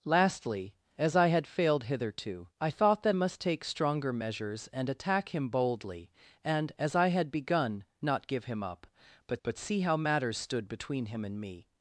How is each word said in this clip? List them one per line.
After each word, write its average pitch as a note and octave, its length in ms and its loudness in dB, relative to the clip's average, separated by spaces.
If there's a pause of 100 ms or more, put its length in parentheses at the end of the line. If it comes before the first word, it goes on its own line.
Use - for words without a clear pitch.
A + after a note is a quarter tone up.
Lastly, D3 680 2 (240)
as D#3 180 2
I F3 120 8
had E3 180 4
failed D3+ 400 2
hitherto, A2 640 -4 (120)
I D#3+ 120 0
thought G#3 320 4
that G#3+ 120 4
must F#3 280 0
take E3 240 -2
stronger D3 480 0
measures A2 600 -6
and C3 180 -4
attack F#3+ 440 -2
him C#3+ 140 -2
boldly, A2 640 -2 (340)
and, D#3 340 -2
as D3+ 180 -2
I F3+ 120 4
had F3 220 0
begun, C3 540 -2 (180)
not C#3+ 240 0
give B2+ 200 -4
him A2 160 -4
up, F2+ 240 -8 (400)
but - 160 -4
but A2+ 160 -4
see G#3 240 -2
how E3+ 140 2
matters D3+ 420 0
stood A2+ 300 -4
between A#2+ 400 -4
him A2 160 -6
and G2+ 160 -6
me. F#2 280 -12 (140)